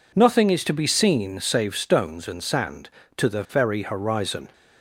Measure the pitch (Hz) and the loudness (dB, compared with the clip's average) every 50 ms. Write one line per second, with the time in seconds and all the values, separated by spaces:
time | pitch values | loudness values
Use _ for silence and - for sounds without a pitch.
0 | _ _ _ 190 226 247 - 233 214 202 185 156 - - 151 147 151 - - - | _ _ _ 4 4 6 6 4 4 4 2 2 0 -2 -2 -2 -2 -2 0 2
1 | 220 208 165 120 98 95 95 92 - - - 120 110 101 - - - _ 185 139 | 4 4 4 2 0 -4 -8 -6 -4 -2 -2 0 -2 -2 -4 -6 0 _ 2 2
2 | 98 78 80 85 80 - 87 90 - - - 139 104 73 71 73 71 - _ - | 2 -2 -8 -10 -10 -10 -10 -10 -6 -4 -2 -2 -2 -4 -8 -16 -18 -20 _ -20
3 | - _ _ - 139 117 98 104 95 _ - 143 127 110 104 107 95 - 110 98 | -20 _ _ -2 -2 0 0 -2 -8 _ 0 0 2 2 0 -4 -4 -6 -6 -4
4 | 98 110 110 107 98 - - 78 67 - _ _ _ _ _ _ | -2 -2 -2 -2 -2 -4 -6 -8 -12 -14 _ _ _ _ _ _